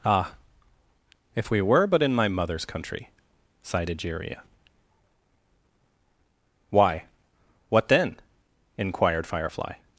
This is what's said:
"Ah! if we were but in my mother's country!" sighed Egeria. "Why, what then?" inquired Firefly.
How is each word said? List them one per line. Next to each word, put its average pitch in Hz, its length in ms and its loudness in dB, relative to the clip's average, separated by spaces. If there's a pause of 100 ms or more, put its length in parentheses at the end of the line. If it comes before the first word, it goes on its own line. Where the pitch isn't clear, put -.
"Ah! 95 320 2 (1000)
if - 160 -4
we 107 100 2
were 127 240 4
but 185 160 2
in 135 140 2
my 113 120 2
mother's 85 380 -2
country!" - 460 -12 (500)
sighed 85 280 -4
Egeria. 82 540 -8 (2250)
"Why, 95 340 2 (640)
what 110 220 2
then?" 147 260 4 (640)
inquired 90 480 0
Firefly. - 480 -6 (240)